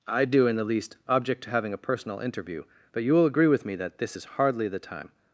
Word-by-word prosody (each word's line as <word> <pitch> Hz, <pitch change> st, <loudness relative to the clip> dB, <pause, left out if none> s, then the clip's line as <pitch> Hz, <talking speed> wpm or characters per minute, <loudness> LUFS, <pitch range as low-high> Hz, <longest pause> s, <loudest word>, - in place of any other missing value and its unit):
I 135 Hz, +2 st, +2 dB
do 130 Hz, -1 st, +5 dB
in 115 Hz, -, +1 dB
the 110 Hz, -, -1 dB
least 110 Hz, 0 st, -3 dB
object 130 Hz, -1 st, +1 dB
to -, -, -12 dB
having 115 Hz, -4 st, -1 dB
a -, -, -5 dB
personal 110 Hz, -5 st, -5 dB
interview... 100 Hz, -9 st, -7 dB, 0.3 s
but 115 Hz, -, -3 dB
you 135 Hz, +6 st, +2 dB
will 165 Hz, 0 st, +7 dB
agree 155 Hz, +3 st, +4 dB
with 140 Hz, -4 st, +4 dB
me 100 Hz, -2 st, -5 dB
that 90 Hz, -3 st, -8 dB
this -, -, -5 dB
is -, -, -13 dB
hardly 130 Hz, -6 st, +2 dB
the 95 Hz, -1 st, -6 dB
time... -, -, -12 dB
120 Hz, 260 wpm, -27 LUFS, 105-135 Hz, 0.3 s, will